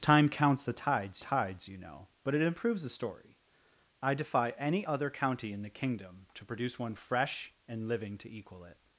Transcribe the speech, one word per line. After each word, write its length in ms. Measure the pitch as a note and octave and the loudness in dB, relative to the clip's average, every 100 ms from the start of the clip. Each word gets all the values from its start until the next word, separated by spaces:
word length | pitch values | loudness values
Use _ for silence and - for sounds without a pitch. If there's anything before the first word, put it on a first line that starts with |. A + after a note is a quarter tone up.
Time 280 | - D3+ D3+ | 8 8 8
counts 340 | - D3 C3+ | 6 4 4
the 100 | - | 0
tides 480 | A#2+ - B2+ G2 F#2 | -2 0 0 0 -10
tides, 500 | - C3+ G2 F#2+ - | -2 0 0 -6 -12
you 100 | G2 | -12
know. 300 | F2 C#2+ - _ | -14 -16 -20 _
But 120 | C3+ | 0
it 60 | D3 | 2
improves 420 | E3 E3+ A#3 G#3+ | 2 2 0 0
the 60 | C3+ | -4
story. 480 | - A2+ E2+ - - _ _ _ _ _ _ | -4 -6 -8 -18 -20 _ _ _ _ _ _
I 140 | C3 | 0
defy 360 | C#3 D3 C3+ A#2+ | 0 2 2 2
any 360 | - C#3+ F3+ | -2 0 0
other 240 | G3+ C#3 C#3+ | 0 -2 -2
county 420 | - C3+ B2+ A2 | 0 0 0 -4
in 120 | G2+ | -6
the 60 | G2+ | -8
kingdom 580 | - C3 A2+ F#2+ F2+ F#2+ | -4 -2 -2 -6 -18 -20
to 100 | - | -20
produce 320 | G2+ A2+ B2 - | -10 -4 -4 -4
one 180 | A#2 | -8
fresh 580 | G#2+ - B2 C#3 - - _ - | -8 0 0 2 -2 -12 _ -10
and 200 | A2+ A2 | -6 -2
living 300 | A#2 G#2 G2+ | -2 -2 -10
to 100 | G#2+ | -12
equal 340 | G#2+ - F2+ | -14 -14 -18
it. 120 | F2 E2+ _ | -18 -20 _